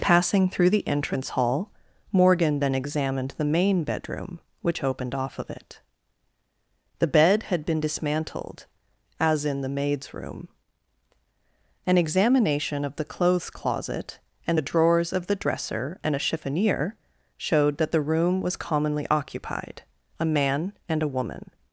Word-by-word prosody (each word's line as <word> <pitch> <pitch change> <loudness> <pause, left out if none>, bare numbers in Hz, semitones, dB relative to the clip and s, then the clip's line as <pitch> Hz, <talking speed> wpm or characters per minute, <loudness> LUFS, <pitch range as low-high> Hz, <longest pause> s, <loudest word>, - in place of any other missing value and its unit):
Passing 180 +2 +5
through 180 -1 +3
the 210 -1 +1
entrance 145 -2 -1
hall, 130 - 0 0.4
Morgan 180 -6 +5
then 140 -1 +1
examined 135 -1 -2
the 150 - -1
main 175 +4 +3
bedroom, 170 +3 -6 0.2
which 170 -3 -1
opened 130 -1 -2
off 135 0 -4
of - - -6
it. - - -14 1.2
The - - +3
bed 170 +7 +5
had 175 -6 -3
been 160 -1 +1
dismantled, 155 0 -3 0.5
as 155 -2 +2
in 140 -2 -1
the 130 - -3
maid's 140 0 -2
room. - - -10 1.4
An 180 0 +5
examination 165 - +2
of 140 0 -5
the 155 - -4
clothes 180 +2 +1
closet, - - -4 0.3
and 165 - +2
the 160 - +2
drawers 170 +3 +3
of 185 -1 -2
the 205 - +1
dresser 140 - -3
and 155 - +1
a 140 - -1
chiffonier, 160 +5 0 0.4
showed 145 -2 +2
that 160 -2 +1
the 160 - +3
room 165 +5 +1
was 180 0 -2
commonly 150 -1 -1
occupied 150 -2 -3 0.4
a - - +1
man 150 +3 +1 0.2
and 160 -1 0
a 155 - +1
woman. 130 -5 -5
155 Hz, 145 wpm, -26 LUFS, 145-175 Hz, 1.4 s, Passing